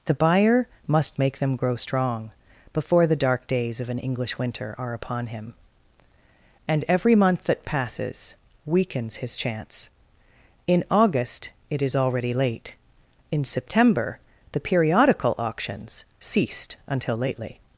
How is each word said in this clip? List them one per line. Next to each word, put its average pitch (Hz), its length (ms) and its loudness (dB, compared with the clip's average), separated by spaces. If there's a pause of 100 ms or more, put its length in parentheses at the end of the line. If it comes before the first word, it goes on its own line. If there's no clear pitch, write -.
The 160 80 0
buyer 202 540 2 (200)
must 151 320 2
make 135 200 0
them 135 160 0
grow 127 200 -2
strong 117 560 -4 (420)
before 170 320 2
the 156 100 2
dark 131 320 0
days 120 320 -4
of 120 100 -6
an 120 100 -4
English 127 380 -4
winter 117 400 -6
are 123 160 -8
upon 120 340 -6
him; 110 260 -12 (1120)
and 156 200 0
every 185 280 4
month 185 300 2
that - 200 -2
passes - 720 -2 (300)
weakens 147 520 -2
his - 180 -2
chance. - 540 -6 (800)
In 180 220 4
August 175 640 2 (180)
it 139 120 -4
is 135 140 0
already 123 380 0
late; 123 420 -2 (560)
in 147 140 0
September, 202 760 2 (320)
the 147 80 -4
periodical 175 760 2
auctions 107 680 -6 (140)
ceased - 580 2 (100)
until 131 280 -2
lately. 117 440 -8 (200)